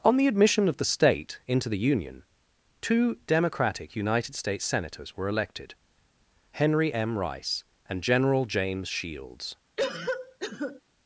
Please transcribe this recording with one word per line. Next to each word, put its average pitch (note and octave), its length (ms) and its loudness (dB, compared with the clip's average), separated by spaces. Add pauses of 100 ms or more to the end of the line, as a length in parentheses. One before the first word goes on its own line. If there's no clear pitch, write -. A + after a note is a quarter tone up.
On A#3+ 140 6
the C4+ 80 4
admission G#3 420 4
of F#3 100 0
the G#2 80 -2
state - 600 2
into B2+ 220 0
the G#2 100 -2
Union, F2+ 460 -2 (560)
two A#3 380 2 (100)
Democratic D#3 720 0
United A2 360 0
States - 300 -4
senators E2 540 -4
were F#2+ 100 -4
elected, - 480 -4 (760)
Henry D#3 440 2
M. A2 240 -2
Rice D#2 480 -4 (240)
and F#2 140 -4
General C3 420 4
James F#2+ 440 -2
Shields. C2 680 -10 (1500)